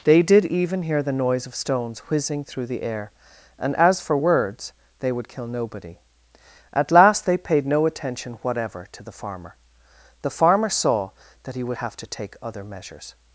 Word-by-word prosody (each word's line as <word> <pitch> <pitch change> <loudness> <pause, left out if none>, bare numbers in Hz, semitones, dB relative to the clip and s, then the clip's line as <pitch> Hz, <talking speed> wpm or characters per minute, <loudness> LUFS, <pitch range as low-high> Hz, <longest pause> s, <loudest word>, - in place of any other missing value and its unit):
They 155 +3 +8
did 200 +4 +6
even 180 +1 -2
hear 155 -2 0
the 140 -1 -3
noise 125 -1 -1
of 125 -2 -14
stones 120 -4 -3
whizzing 150 -1 -2
through 130 -3 -8
the 125 - -6
air, 105 -2 -6 0.5
and 135 +2 -3
as 180 +3 +5
for 150 - 0
words, 140 - 0 0.3
they 130 -1 -1
would 120 -2 -6
kill 120 -3 -10
nobody. 110 -8 -8 0.7
At 145 +3 0
last 195 +5 +8
they 180 -2 +2
paid 150 -6 0
no 150 +2 +2
attention 125 -7 -5
whatever 115 -8 -5
to - - -15
the - - -14
Farmer. 90 -7 -12 0.7
The - - -3
Farmer 195 +7 +4
saw 100 - +1 0.3
that 130 - -11
he 125 - -5
would 125 0 -5
have 120 -2 -7
to 115 - -11
take 105 -2 -10
other 115 -4 -10
measures. 100 -2 -14
130 Hz, 185 wpm, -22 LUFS, 115-160 Hz, 0.7 s, They